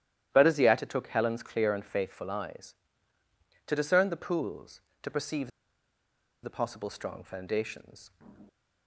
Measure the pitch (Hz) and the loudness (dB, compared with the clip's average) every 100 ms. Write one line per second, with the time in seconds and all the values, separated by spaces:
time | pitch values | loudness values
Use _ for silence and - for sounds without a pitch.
0 | _ _ _ 135 151 147 120 110 - 131 | _ _ _ 6 6 8 6 6 0 -4
1 | - 113 113 117 - 117 110 101 - 101 | -2 0 0 -2 -4 0 2 0 -2 -4
2 | 92 - 92 101 87 - - _ _ _ | -4 -6 -6 -4 -6 -10 -18 _ _ _
3 | _ _ _ _ _ _ - 147 147 185 | _ _ _ _ _ _ -4 -2 4 4
4 | 196 170 - 175 110 71 - - _ _ | 4 -4 -4 -2 -2 -6 -14 -20 _ _
5 | - 147 - 156 123 _ _ _ _ _ | -6 -4 -4 -6 -6 _ _ _ _ _
6 | _ _ _ _ 120 - 117 107 101 - | _ _ _ _ -12 -4 -4 -2 -8 -6
7 | 95 85 92 95 92 107 110 - - - | -8 -8 -10 -10 -2 -2 -2 -10 -18 -20
8 | - _ - - - _ _ _ | -20 _ -20 -20 -20 _ _ _